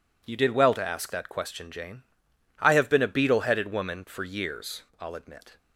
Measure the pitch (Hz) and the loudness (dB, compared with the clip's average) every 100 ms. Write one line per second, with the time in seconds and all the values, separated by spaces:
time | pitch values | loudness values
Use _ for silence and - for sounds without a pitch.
0 | _ _ - 117 131 117 135 110 92 85 | _ _ -12 0 0 6 4 4 -4 -6
1 | - 90 - - 87 - 85 82 85 120 | -6 -8 -6 -8 -8 -10 -12 -12 -12 -14
2 | _ _ _ _ _ _ 147 151 131 147 | _ _ _ _ _ _ 4 4 6 4
3 | 120 135 135 117 123 110 101 104 92 87 | 4 2 4 4 4 0 0 -4 -4 -8
4 | 92 - 92 101 90 64 50 - _ _ | -12 -10 -8 -6 -6 -8 -12 -14 _ _
5 | 85 85 80 71 - _ _ | -12 -12 -14 -20 -20 _ _